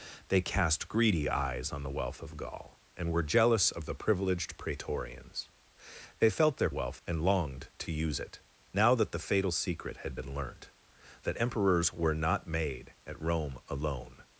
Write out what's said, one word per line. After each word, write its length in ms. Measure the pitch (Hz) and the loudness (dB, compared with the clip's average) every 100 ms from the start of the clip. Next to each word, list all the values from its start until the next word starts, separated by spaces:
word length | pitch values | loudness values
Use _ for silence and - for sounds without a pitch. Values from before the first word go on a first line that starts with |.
| - - - | -18 -18 2
They 140 | 95 | 2
cast 460 | - 104 85 - - | 2 0 2 0 0
greedy 420 | 113 113 85 73 | 4 4 4 2
eyes 420 | 69 67 64 65 | 0 0 -2 -4
on 120 | 73 | -4
the 60 | 71 | -4
wealth 320 | 69 62 - | -2 -4 -4
of 160 | - 73 | -10 -8
Gaul, 420 | 62 - - - _ | -10 -10 -14 -20 _
and 160 | - 85 | -4 0
were 120 | 82 | 0
jealous 480 | 76 117 117 113 - | 4 4 6 4 2
of 140 | - | -2
the 100 | 76 | -6
privileged 640 | 80 - 92 95 90 - - | -4 0 2 2 0 -2 -6
praetorians; 920 | - 71 - 71 60 62 64 - - _ _ _ - - - _ | -6 -6 -4 -4 -4 -10 -10 -10 -12 _ _ _ -20 -18 -20 _
they 100 | 113 | 2
felt 280 | - 156 - | 4 0 2
their 120 | 87 | -2
wealth 320 | 71 62 - - | 0 -4 -6 -4
and 160 | 80 | 0
longed 460 | 90 98 76 65 65 _ | 4 2 0 -6 -12 _
to 120 | - | -6
use 280 | 78 78 65 | -2 -2 -2
it, 220 | 60 - _ _ _ | -8 -12 _ _ _
now 220 | 98 110 | 2 4
that 160 | 123 101 | 4 2
the 80 | 82 | -2
fatal 320 | - 98 92 | 0 2 2
secret 480 | - - 82 - - | 0 -2 -4 -6 -8
had 160 | 71 | -8
been 220 | 67 67 | -6 -6
learnt, 360 | 69 62 - - _ _ _ - - | -6 -6 -10 -20 _ _ _ -20 -8
that 180 | - - | -6 -2
emperors 520 | 117 117 98 87 85 | -2 4 4 6 2
were 220 | - 80 | 2 0
not 320 | 78 80 95 - | 2 2 0 0
made 480 | 82 78 64 - - - | -2 -2 -4 -12 -16 -12
at 140 | 76 | -4
Rome 380 | 80 82 73 64 - | 0 0 0 -6 -6
alone. 540 | 71 76 65 58 - - | -2 -2 -2 -8 -16 -20